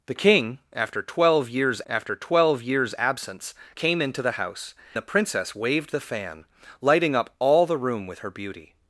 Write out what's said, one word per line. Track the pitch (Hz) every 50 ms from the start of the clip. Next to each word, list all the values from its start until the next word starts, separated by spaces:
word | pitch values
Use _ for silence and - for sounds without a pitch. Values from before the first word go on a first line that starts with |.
| _
The | - 131
king, | - - 202 214 180 117 110 127 - _ _ -
after | 120 110 110 - 104
twelve | - - - 170 170 165 160 151 131 113
years | 120 131 135 131 117 101 -
after | - 117 110 - - 104
twelve | - - - 170 170 165 160 147 123
years' | 117 123 135 135 127 110 -
absence, | - 117 131 139 131 - - 95 92 - - - - - - -
came | - - 160 175 170
into | 147 135 - - 123
the | 123 113
house, | - 95 90 92 - - - - - - - -
the | 113
princess | - - - 202 214 - - 98 92 - -
waved | 101 110 120 143 160 147 -
the | - 143
fan, | - - 120 107 98 87 78 78 78 _ _ _ - - - _
lighting | 127 139 151 170 170 156 139
up | 120 113 - _ _
all | 127 135 147 170 175
the | 160 170
room | 139 123 127 120 107 98
with | 92 87 -
her | - 101
beauty. | 90 101 101 98 92 87 80 _ _ _ _